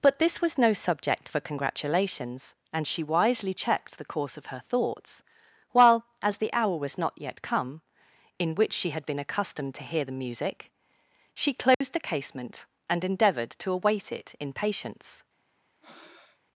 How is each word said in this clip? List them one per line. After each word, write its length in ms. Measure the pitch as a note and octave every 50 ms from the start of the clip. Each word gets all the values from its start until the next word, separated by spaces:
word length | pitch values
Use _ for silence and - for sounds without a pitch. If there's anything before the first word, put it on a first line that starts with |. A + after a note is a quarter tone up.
But 160 | - C#4+ -
this 240 | - D#4+ E4+ - -
was 160 | E4+ E4 -
no 160 | - B3 A3+ G#3
subject 560 | - - - D#3+ - - D3 A#2+ - - -
for 100 | - D3+
congratulations, 1160 | _ - D3+ C#3 C#3+ C3 _ - - C#3+ D#3 F3+ G3+ F#3 - - B2+ A#2+ B2 C3 - - - _ _ _ -
and 140 | D#3+ D3+
she 160 | - - - D#3
wisely 500 | D3 D#3 E3+ G3 A#3 B3+ - G#3 F#3+ F#3
checked 460 | - - A#3+ G3+ - _ - -
the 80 | - C#3+
course 320 | - - D#3 C#3+ C#3 -
of 100 | D3 -
her 140 | - C3+ B2+
thoughts, 600 | - _ - D#3 G3+ B2 G#2+ - - - - - _ _ _ _ _ _ _ _ _ _
while, 340 | _ B3 B3 A#3+ A#3 A3+ - _ _ _
as 160 | - G#3 G3+
the 140 | - A3 - -
hour 240 | A#3+ A#3 G3+ F3+
was 200 | D#3 C#3+ C#3 -
not 160 | - E3+ D3 _
yet 260 | - D3+ C3 - -
come, 400 | - - B3 F#3+ B2+ B2+ C#3+ D#3+ _ _ _ _ _ _ _ _ _ _ _
in 160 | _ F3+ D#3+ D#3+
which 200 | E3+ G#3+ - -
she 180 | - - F3
had 140 | C#3+ D#3 C#3+
been 140 | - C#3+ C#3+
accustomed 540 | C#3 - - - G3 - - - C#3 C#3 B2+
to 100 | - C3+
hear 200 | - E3 D#3+ C#3
the 80 | C3+
music, 600 | C3 C3 C3 B2 A#2+ - C#3+ F#3 - _ - _ _ _ _ _ _ _ _ _ _ _ _ _ _
she 200 | - - C#4+ B3
closed 400 | - - B3 B3+ _ F3+ - -
the 60 | -
casement, 680 | - - F3 C#3+ C3+ - - C3 B2 A#2 - - - _ _ _ _
and 160 | - F3 F3 F3
endeavoured 460 | F#3 F#3+ F#3 A3+ G3+ D#3 B2+ A#2 -
to 200 | - _ - F#3+
await 400 | F#3 F#3 F3+ G#3 G#3+ G3+ - -
it 240 | - - - - - _
in 140 | D3 C#3 C3
patience. 680 | - G#3 G#3+ G3+ - - A#2 - - - - - - _ _ _ _ _ _ _ _ _ _ _ _ _ - - - - - - - - _ _ _ _ _ _